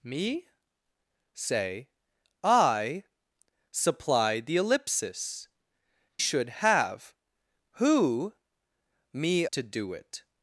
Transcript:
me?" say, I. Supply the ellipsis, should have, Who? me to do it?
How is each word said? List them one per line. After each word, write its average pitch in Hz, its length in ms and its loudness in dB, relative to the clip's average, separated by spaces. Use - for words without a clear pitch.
me?" 196 440 -6
say, 104 560 -4
I. 160 600 2
Supply 113 720 0
the 151 160 -2
ellipsis, 202 880 -2
should 123 320 0
have, 120 640 0
Who? 208 600 2
me 170 400 0
to 139 100 -4
do 104 300 -6
it? - 320 -14